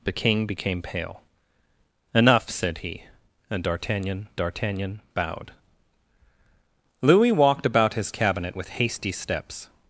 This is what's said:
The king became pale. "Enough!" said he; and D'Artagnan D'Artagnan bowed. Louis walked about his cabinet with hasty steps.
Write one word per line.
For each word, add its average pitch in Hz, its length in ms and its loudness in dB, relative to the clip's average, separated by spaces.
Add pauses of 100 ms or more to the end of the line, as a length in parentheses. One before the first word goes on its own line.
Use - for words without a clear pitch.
The 98 80 -2
king 110 340 0
became 95 360 -4
pale. 87 420 -8 (920)
"Enough!" 117 340 6
said - 300 -4
he; 82 240 -12 (460)
and 95 140 -4
D'Artagnan 95 720 -4
D'Artagnan 98 640 -4 (100)
bowed. - 380 -6 (1500)
Louis 208 320 6
walked 143 340 4
about 113 280 2
his 104 160 -4
cabinet 95 460 -2
with 92 140 -8
hasty - 420 -4
steps. - 600 -8 (180)